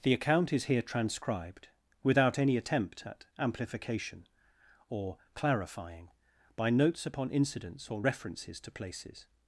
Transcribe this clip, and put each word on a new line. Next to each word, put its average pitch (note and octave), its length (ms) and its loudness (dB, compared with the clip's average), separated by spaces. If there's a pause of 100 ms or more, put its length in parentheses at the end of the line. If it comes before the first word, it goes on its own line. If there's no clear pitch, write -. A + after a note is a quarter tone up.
The C3 100 6
account D#3 400 2
is B2+ 120 0
here B2 160 2
transcribed G#2+ 880 -4 (340)
without C3 360 6
any C3+ 180 4
attempt A2+ 480 -2
at - 200 -14 (140)
"amplification", A2+ 880 -4 (640)
or G2 280 -6 (160)
"clarifying" F2 760 -2 (460)
by A2 140 2
notes C#3+ 360 4
upon C3 260 -4
incidents C#3 580 -2
or G#2+ 120 -4
references G#2+ 640 -4
to - 100 -16
places. - 580 -12 (180)